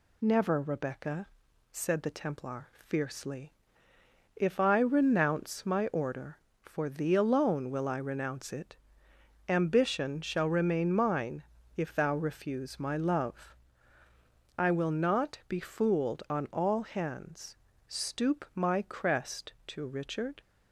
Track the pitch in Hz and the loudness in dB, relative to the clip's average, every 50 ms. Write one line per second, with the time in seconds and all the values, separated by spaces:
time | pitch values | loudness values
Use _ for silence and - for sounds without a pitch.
0 | _ _ _ _ 226 220 220 226 220 - 160 147 139 147 143 139 - 135 131 - | _ _ _ _ 2 4 4 4 4 4 2 2 2 -2 -2 -2 -2 -4 -4 -4
1 | - 151 147 170 208 - - _ _ _ _ _ _ _ - - - - 165 156 | -6 -6 -4 -4 -8 -12 -16 _ _ _ _ _ _ _ -10 -6 0 0 0 0
2 | - 151 - - - 151 147 - - 131 127 120 143 - _ - - _ - 156 | 0 -4 -6 -4 -6 -6 -6 -6 -8 -10 -10 -10 -12 -16 _ -20 -6 _ 0 0
3 | 147 131 - - - 139 139 131 139 151 _ _ _ _ _ _ _ _ _ _ | 0 -2 -6 -10 -8 -8 -8 -8 -12 -16 _ _ _ _ _ _ _ _ _ _
4 | _ _ _ _ _ _ _ - 202 185 - - 190 196 202 220 247 247 277 285 | _ _ _ _ _ _ _ 0 0 0 2 4 4 6 6 6 4 4 4 4
5 | 277 269 240 180 156 147 151 - - - - - - 190 185 196 214 - - 165 | 6 6 6 6 4 4 2 0 -4 -8 -12 -6 -2 0 0 0 0 0 0 0
6 | 143 131 - - 131 143 156 _ _ _ _ _ _ - - - 156 143 139 147 | 0 -2 -4 -6 -10 -12 -14 _ _ _ _ _ _ -10 -6 -4 -4 -4 -2 -2
7 | 151 156 180 196 208 220 247 269 302 240 165 139 127 127 135 135 135 139 131 135 | 2 4 4 4 6 4 4 4 4 4 2 0 -2 -2 -2 -2 -2 -2 -2 -2
8 | 139 139 135 135 135 135 135 135 - - - 139 - _ - - _ - - - | -4 -4 -2 -2 -2 -4 -6 -8 -10 -8 -8 -8 -10 _ -18 -20 _ -20 -20 -20
9 | - - - - - _ _ - - - 180 180 180 165 170 240 262 - - - | -20 -20 -20 -20 -20 _ _ -14 -2 2 2 2 4 6 6 4 4 4 0 -4
10 | 139 139 139 156 160 - - 165 156 160 165 175 170 175 170 165 170 175 180 202 | -4 -4 -4 -6 -6 -4 0 0 0 2 2 2 2 2 2 2 2 2 2 2
11 | 233 226 185 139 117 120 147 147 - - - - - - - - 160 - - - | 2 2 0 0 -2 -4 -8 -10 -14 -18 -20 -20 -20 -10 -4 -4 -4 -2 0 0
12 | 151 143 147 147 165 156 147 - - 147 135 127 131 127 - - 139 139 147 151 | 2 2 2 0 -2 -4 -4 -6 -8 -6 -6 -6 -6 -8 -8 -6 -4 -4 -2 0
13 | 160 170 180 160 131 117 - - - - - - - _ _ _ _ _ - - | 0 2 2 2 0 -2 -6 -10 -20 -20 -20 -20 -20 _ _ _ _ _ -20 -20
14 | - _ _ _ _ _ _ _ _ _ _ - 180 180 175 170 165 160 156 156 | -20 _ _ _ _ _ _ _ _ _ _ 0 2 2 2 2 2 0 0 0
15 | 165 175 190 233 262 190 - - _ _ 185 180 - - - - 220 226 202 156 | 2 2 2 2 0 -2 -6 -18 _ _ -6 -6 -6 -10 -2 0 2 2 4 2
16 | 135 117 120 - - _ 147 147 143 - - 156 175 196 214 226 220 - - 202 | 2 0 -2 -4 -6 _ -4 -4 -4 -4 -2 0 0 0 0 0 -4 -4 -4 -4
17 | 170 147 127 123 - - 160 - - - - _ _ _ _ _ _ _ - - | -4 -4 -4 -8 -12 -16 -16 -16 -16 -18 -18 _ _ _ _ _ _ _ -8 -6
18 | - - - - 233 262 294 - - - _ 185 180 180 180 196 202 _ - - | -6 -6 -4 0 0 0 0 -2 -6 -10 _ 0 0 2 2 0 -2 _ -8 -2
19 | - 180 151 123 131 - - - - - - - - - - 160 151 127 135 135 | 2 2 2 2 0 -6 -10 -10 -12 -16 -20 -18 -18 -14 -10 -8 -8 -6 -6 -8
20 | 139 - - - 226 269 285 - _ _ _ _ _ _ | -6 -6 -6 -4 -4 -6 -6 -12 _ _ _ _ _ _